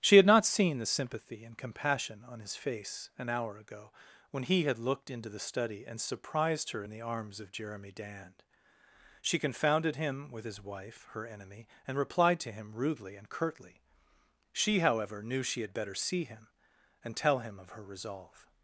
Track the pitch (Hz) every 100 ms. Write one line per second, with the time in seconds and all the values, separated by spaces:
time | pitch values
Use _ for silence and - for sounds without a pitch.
0 | - 202 190 220 - - 185 135 110 -
1 | 127 113 - 107 113 117 123 - 147 135
2 | - 104 120 120 104 - 143 113 101 -
3 | - - 120 120 113 104 107 107 104 -
4 | - - _ 139 127 185 147 113 120 135
5 | - 123 110 104 - 127 117 104 120 117
6 | - 123 - 156 160 156 - 110 104 107
7 | 117 117 107 101 98 - 107 104 101 98
8 | 104 101 92 - _ _ _ _ _ -
9 | - - - 165 147 120 151 156 160 143
10 | 156 135 143 117 110 98 98 98 101 -
11 | - 110 113 104 98 101 117 - - 135
12 | 139 - 175 175 - 104 104 110 143 139
13 | 98 101 104 - 165 - 92 - _ _
14 | _ _ _ _ _ - - 208 165 113
15 | 101 104 110 131 123 127 104 107 101 95
16 | - 180 147 110 110 _ _ _ _ _
17 | 120 107 156 135 117 98 90 113 98 98
18 | 110 98 87 - - _